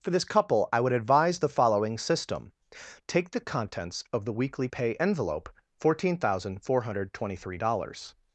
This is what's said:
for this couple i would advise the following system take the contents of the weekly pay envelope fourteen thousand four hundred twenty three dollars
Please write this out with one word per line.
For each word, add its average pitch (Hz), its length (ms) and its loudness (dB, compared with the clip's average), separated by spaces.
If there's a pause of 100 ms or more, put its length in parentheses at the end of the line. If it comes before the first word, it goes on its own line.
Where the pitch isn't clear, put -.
for - 60 -4
this 175 140 2
couple 107 500 4
i 120 80 4
would 127 120 2
advise 139 440 4
the - 180 -2
following 113 440 4
system - 540 -4 (520)
take 180 240 0
the 247 100 -4
contents 101 720 -6
of 104 140 -2
the 113 80 -4
weekly 131 340 -2
pay 120 340 -2
envelope 135 500 -2 (300)
fourteen 170 380 2
thousand 98 460 -2
four 127 180 2
hundred 101 300 -4
twenty 98 260 -6
three 92 200 -10
dollars 110 580 -4 (200)